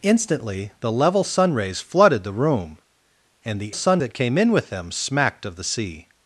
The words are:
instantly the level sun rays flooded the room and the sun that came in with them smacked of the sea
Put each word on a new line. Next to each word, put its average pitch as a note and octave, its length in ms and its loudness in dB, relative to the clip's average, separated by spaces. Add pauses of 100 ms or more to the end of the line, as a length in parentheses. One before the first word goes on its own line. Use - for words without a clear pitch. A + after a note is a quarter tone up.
instantly A#2 760 0
the A#2 120 -2
level E3 320 2
sun F#3 300 2
rays G2 260 -2
flooded E3 440 4
the G2+ 100 -6
room G#2 460 -2 (680)
and G#2 140 -6
the G#2 160 -8
sun F#3 300 0
that B2+ 140 -4
came B2 220 0
in A3+ 140 4
with F#3 180 2
them F2+ 220 -8
smacked C3+ 560 -2
of F#2+ 80 -8
the F2+ 80 -14
sea F2 460 -8 (180)